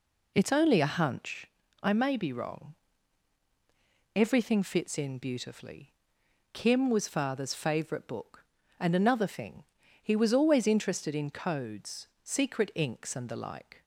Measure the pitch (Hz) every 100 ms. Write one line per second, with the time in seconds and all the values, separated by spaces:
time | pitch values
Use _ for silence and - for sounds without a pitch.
0 | _ _ _ 202 190 277 320 202 143 -
1 | 151 110 - - - _ _ _ 190 214
2 | 262 262 160 120 98 - - - _ _
3 | _ _ _ _ _ _ _ _ _ _
4 | _ 190 214 262 - 214 185 180 - -
5 | 139 131 131 123 - - 120 - 139 _
6 | _ _ _ _ _ - 226 254 262 220
7 | - 165 139 135 135 - 160 156 151 156
8 | - 110 - - _ _ _ _ 175 180
9 | 208 247 190 - 104 - - _ _ _
10 | - 214 226 254 311 285 214 214 - 180
11 | 160 147 147 - 190 147 120 104 - -
12 | - _ - - 277 - 202 - 143 -
13 | - 135 120 117 104 80 - -